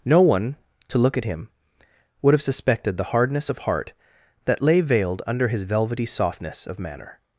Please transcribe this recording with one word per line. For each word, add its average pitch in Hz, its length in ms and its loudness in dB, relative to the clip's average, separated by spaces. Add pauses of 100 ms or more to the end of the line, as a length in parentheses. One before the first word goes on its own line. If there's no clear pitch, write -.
No 156 160 6
one, 120 340 4 (320)
to - 100 -2
look 123 180 4
at 120 100 -4
him, 87 240 -6 (720)
would 143 100 6
have 147 80 2
suspected 113 560 -2
the 92 140 -4
hardness 135 400 0
of 127 100 -6
heart 82 320 -4 (540)
that - 160 0
lay 160 180 4
veiled 104 460 0
under 120 240 -2
his 104 140 -2
velvety 110 420 -2
softness - 600 -4
of 92 140 -10
manner. 76 400 -12 (200)